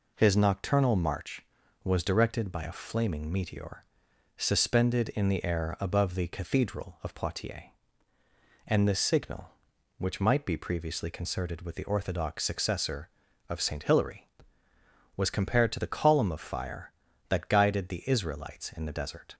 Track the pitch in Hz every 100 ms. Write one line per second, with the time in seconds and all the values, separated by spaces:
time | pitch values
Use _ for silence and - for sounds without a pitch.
0 | _ - 107 98 101 95 - 143 135 101
1 | 82 71 - - _ _ _ _ 92 90
2 | 92 98 113 - 101 85 80 - - 113
3 | 113 76 78 95 90 - - - _ _
4 | _ _ _ - - 98 - 120 120 120
5 | 113 107 98 98 87 85 80 - 95 101
6 | 98 90 87 - - 135 120 - - -
7 | - - 82 - - 76 - _ _ _
8 | _ _ _ _ _ _ - 107 101 98
9 | - 151 - - - _ _ _ _ _
10 | 92 - 98 143 - 80 - 87 80 -
11 | 85 - 90 - 87 82 87 - - 101
12 | - 87 76 - - - - 95 - 71
13 | 73 _ _ _ _ 87 - 73 - 151
14 | 65 - _ _ - _ _ _ _ _
15 | _ - 98 - 95 120 117 - 87 -
16 | 151 151 101 76 - 65 65 - - _
17 | _ _ _ 92 - 107 104 101 92 87
18 | - 123 87 71 - - - - 78 76
19 | 69 80 -